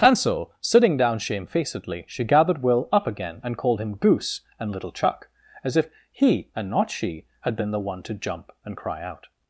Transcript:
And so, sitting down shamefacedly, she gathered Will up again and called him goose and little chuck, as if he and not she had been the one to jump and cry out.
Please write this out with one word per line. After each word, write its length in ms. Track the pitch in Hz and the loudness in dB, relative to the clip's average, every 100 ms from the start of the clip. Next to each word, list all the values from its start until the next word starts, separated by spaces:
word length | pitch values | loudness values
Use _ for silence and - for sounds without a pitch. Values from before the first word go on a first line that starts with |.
And 140 | 247 | 8
so, 360 | 247 120 82 85 _ | 6 2 -2 -6 _
sitting 360 | - 240 226 139 | 4 6 6 4
down 220 | 120 113 | 0 0
shamefacedly, 840 | - 104 90 165 - 98 - 85 - | -4 -6 -2 -4 -4 -8 -8 -8 -8
she 160 | - | -6
gathered 400 | 117 147 165 151 | 4 4 4 0
Will 240 | 123 120 - | 2 2 2
up 140 | 208 - | 0 0
again 340 | 107 87 82 | -6 -8 -8
and 140 | 123 120 | -8 -2
called 240 | 127 107 | -2 0
him 160 | 107 101 | -4 0
goose 440 | 208 135 - - _ _ | 2 2 0 -12 _ _
and 140 | 110 | -6
little 220 | 95 90 | -6 -8
chuck, 360 | - - - - _ _ - | -2 -2 -2 -18 _ _ -10
as 100 | 135 | -2
if 140 | 151 151 _ _ | -2 -2 _ _
he 420 | - 269 107 - | 0 2 2 -2
and 160 | - 98 | -8 -2
not 200 | 127 220 | -2 -2
she 340 | - 98 82 _ _ | -4 -6 -6 _ _
had 160 | 135 113 | -6 -4
been 160 | 104 | -4
the 80 | 104 | -4
one 220 | 98 92 | -4 -8
to 120 | - | -10
jump 380 | 101 - 85 - _ 107 | -8 -6 -8 -12 _ -14
and 100 | - | -10
cry 260 | - 80 | -8 -8
out. 260 | 87 82 - _ | -10 -12 -20 _